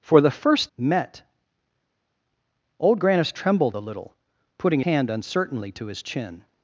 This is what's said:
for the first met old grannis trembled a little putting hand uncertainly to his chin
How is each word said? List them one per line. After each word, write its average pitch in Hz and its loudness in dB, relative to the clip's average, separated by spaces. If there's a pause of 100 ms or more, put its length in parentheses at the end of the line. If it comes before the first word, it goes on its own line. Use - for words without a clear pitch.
for 160 6
the 143 4
first - 0
met 147 -2 (1600)
old 202 4
grannis 185 2
trembled 160 0
a 104 -6
little 104 -12 (420)
putting 160 0
hand 139 0
uncertainly 110 -6
to 110 -12
his 101 -12
chin 98 -12 (180)